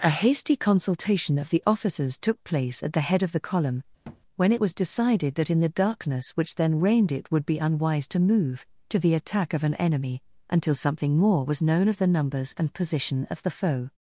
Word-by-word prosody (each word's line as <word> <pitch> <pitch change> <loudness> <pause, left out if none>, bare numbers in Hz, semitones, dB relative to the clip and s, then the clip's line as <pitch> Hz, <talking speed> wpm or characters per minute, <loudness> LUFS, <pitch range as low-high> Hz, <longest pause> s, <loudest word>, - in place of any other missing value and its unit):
A 165 - +6
hasty 245 - +3
consultation 190 - +1
of 145 +2 -6
the 165 - +2
officers 175 - +1
took 225 +1 -2
place 130 -6 -1
at 155 - -5
the 155 -3 0
head 185 +4 +1
of 185 -3 -2
the 165 - 0
column, 140 -7 -3 0.5
when 185 +4 +3
it 235 -1 0
was 205 -6 +1
decided 190 - +2
that 160 0 -1
in 165 -1 +2
the 165 - +2
darkness 160 - -1
which 165 0 -2
then 160 -2 +1
reigned 205 -3 +3
it 135 - -7
would 155 -2 0
be 155 -1 -2
unwise 155 -2 -1
to 180 - -1
move 180 - +1 0.2
to 210 - 0
the 170 -2 +2
attack 170 +2 -2
of 155 -1 -2
an 150 0 0
enemy 135 -6 -2 0.3
until 165 -3 +1
something 145 +1 0
more 180 -6 +3
was 150 +1 -1
known 165 +5 +3
of 215 -2 0
the 190 - +1
numbers 140 -6 0
and 155 -3 -2
position 145 -6 -1
of - - -8
the 185 - -2
foe. 140 -9 -3
160 Hz, 215 wpm, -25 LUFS, 145-190 Hz, 0.5 s, A